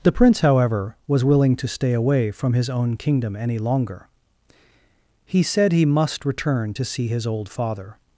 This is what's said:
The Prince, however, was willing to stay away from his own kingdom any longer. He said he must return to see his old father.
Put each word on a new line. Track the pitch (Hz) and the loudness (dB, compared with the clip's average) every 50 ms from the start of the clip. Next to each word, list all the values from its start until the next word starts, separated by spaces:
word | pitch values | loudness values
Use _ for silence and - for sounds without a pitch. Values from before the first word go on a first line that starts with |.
| - | 2
The | 175 | 0
Prince, | - - 247 254 208 - | 4 4 4 4 4 4
however, | - 147 135 127 123 117 113 104 98 110 - _ _ | 2 4 4 4 2 0 -2 -4 -6 -8 -12 _ _
was | - 143 135 127 | -2 0 2 4
willing | 139 147 139 139 135 123 | 4 4 4 4 4 2
to | - - | 0 -2
stay | 123 - - - 127 123 | -8 -4 -4 -2 0 0
away | 117 117 135 143 131 117 107 | 0 0 0 0 0 0 -2
from | 101 - - 127 117 | -4 -4 -2 0 0
his | 123 120 131 | 0 0 -2
own | 127 123 120 120 117 | -2 -2 -2 -2 -4
kingdom | 113 - 151 147 131 117 107 98 | -2 -2 0 0 0 0 -4 -6
any | 104 117 117 117 113 | -4 -4 -4 -4 -4
longer. | 110 117 127 135 123 - 90 85 - _ _ _ _ _ _ _ _ _ _ _ _ _ _ _ _ _ _ _ _ _ _ _ _ | -2 -2 0 -2 -2 -4 -6 -14 -18 _ _ _ _ _ _ _ _ _ _ _ _ _ _ _ _ _ _ _ _ _ _ _ _
He | _ - 185 170 | _ 0 0 0
said | - - 208 202 196 | 2 2 2 2 4
he | 170 165 160 | 4 4 4
must | 143 147 151 156 143 - - - | 4 4 2 0 0 -4 -4 -4
return | 143 131 - - 156 135 123 110 107 | -4 -4 -2 -2 -2 -2 0 -2 -4
to | 104 - 127 | -4 -6 -6
see | - - - 120 | -6 -4 -6 -4
his | 110 117 117 110 | -4 -4 -4 -4
old | 117 110 110 104 98 | -4 -4 -6 -8 -8
father. | - - 120 113 110 98 95 95 107 _ _ _ _ | -6 -6 -6 -4 -6 -8 -10 -16 -20 _ _ _ _